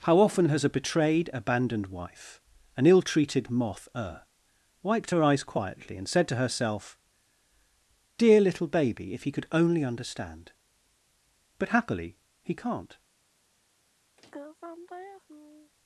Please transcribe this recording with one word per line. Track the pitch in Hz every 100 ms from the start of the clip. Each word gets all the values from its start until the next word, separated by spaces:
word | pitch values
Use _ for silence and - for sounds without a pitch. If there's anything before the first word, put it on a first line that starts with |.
How | - 170
often | 208 - 165
has | 147
a | 139
betrayed, | 131 - 165 156 160 170
abandoned | 127 - 123 123 113
wife, | 95 92 87 - - - _ _ _
an | - 151
ill | 185
treated | - 160 143 135 113
moth | 120 117 90 -
er, | 131 98 - _ _ _ _ _ _
wiped | 185 226 -
her | 175
eyes | 151 139
quietly | - - 95 - - 95
and | 98
said | 175 170
to | 123
herself:" | 127 - 113 107 - - _ _ _ _ _ _ _ _ _ _ _ -
Dear | 233 214
little | 196 - 165
baby! | 170 131 104 92
if | 127
he | 143
could | 143 -
only | 160 170 170
understand! | 135 120 120 - 90 80 85 _ _ _ _ _ _ _ _ _ _ _
But | 190
happily | 233 - 92 85 - _ _
he | -
can't | 175 240 156 85 - _ _ _ _ _ _ _ _ _ _ _ _ - 294 294 311 339 339 359 359 392 392 _ 302 302 302 302 _